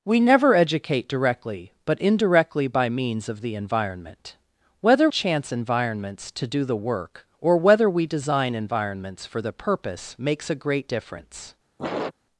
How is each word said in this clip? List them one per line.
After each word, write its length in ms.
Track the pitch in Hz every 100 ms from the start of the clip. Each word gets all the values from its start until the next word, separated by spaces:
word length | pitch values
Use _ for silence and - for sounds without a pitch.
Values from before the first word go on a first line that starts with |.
We 160 | 196 233
never 360 | 240 262 277
educate 520 | 180 165 156 - 135 -
directly, 640 | 131 131 120 117 98 87 _
but 160 | - 151
indirectly 680 | 190 214 208 175 160 147 135
by 220 | 131 123
means 400 | 123 127 110 107
of 120 | 107
the 120 | 120
environment. 800 | 107 101 113 104 92 82 - - - _ _ _ _
Whether 280 | 208 262 311
chance 420 | - 190 156 -
environments 800 | 120 117 120 120 107 98 98 -
to 140 | - 123
do 180 | 143
the 120 | 131 110
work, 500 | 110 107 82 - _ _
or 160 | 160 175
whether 340 | 190 214 220
we 160 | 175 165
design 480 | 156 135 139 131
environments 720 | 113 104 117 104 98 95 92 -
for 160 | 113
the 100 | 107
purpose 600 | - - 190 107 90 - -
makes 320 | 135 151 -
a 80 | 143
great 340 | 143 143 -
difference. 680 | 117 - 85 - - - _ _ _ - - - _ _